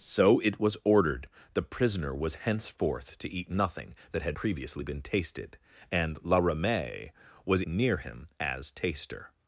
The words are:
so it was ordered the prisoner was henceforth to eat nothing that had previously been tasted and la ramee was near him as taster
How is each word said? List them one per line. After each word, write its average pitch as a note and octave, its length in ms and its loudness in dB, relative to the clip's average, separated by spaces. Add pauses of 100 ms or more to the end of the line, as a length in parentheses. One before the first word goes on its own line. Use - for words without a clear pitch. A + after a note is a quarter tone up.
so G#2 360 6
it G#2 200 0
was G#2+ 240 2
ordered D#2+ 440 4 (260)
the F#2+ 80 0
prisoner F2+ 540 0
was D#2 340 -2
henceforth E2 680 -2
to - 120 -8
eat F2+ 200 -6
nothing F2+ 420 -2 (200)
that F#2+ 100 -2
had D#2 120 -2
previously C#2+ 500 -4
been C#2+ 160 -6
tasted - 580 -4 (340)
and E2 320 -2
la F2+ 140 4
ramee D#2+ 720 0 (340)
was F#2+ 200 4
near G2+ 300 2
him B1 320 -12 (140)
as C2+ 280 -4
taster - 640 -6 (160)